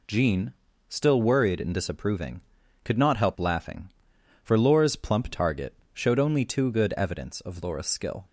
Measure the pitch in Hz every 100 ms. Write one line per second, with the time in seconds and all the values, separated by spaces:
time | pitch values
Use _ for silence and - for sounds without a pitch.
0 | - 104 131 92 113 - _ _ _ -
1 | 147 135 110 135 107 90 - 90 - 80
2 | 104 101 69 73 _ _ _ _ - 113
3 | 147 117 104 - 87 85 - - 92 _
4 | _ _ _ _ - 110 123 156 156 -
5 | - 107 - - 87 71 67 _ _ -
6 | 120 120 147 147 120 - 131 110 104 -
7 | 92 73 65 - - 87 90 73 - -
8 | 87 82 92